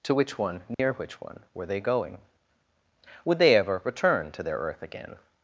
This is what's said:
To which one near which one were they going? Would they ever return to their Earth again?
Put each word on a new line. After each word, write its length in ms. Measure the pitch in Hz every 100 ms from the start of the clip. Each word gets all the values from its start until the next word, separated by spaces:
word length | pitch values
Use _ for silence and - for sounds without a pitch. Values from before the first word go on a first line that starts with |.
To 120 | -
which 200 | 139 135
one 280 | - 98 90 -
near 260 | 117 131
which 280 | 131 85 -
one 220 | - - _
were 140 | - 87
they 120 | 98
going? 380 | 104 123 85 - _ _ _ _ _ _ _ _ - - 165
Would 120 | 170
they 160 | 170 110
ever 260 | 95 92
return 480 | 127 - 185 120 78
to 120 | -
their 120 | 80 76
Earth 260 | 80 -
again? 360 | 80 - - - _ _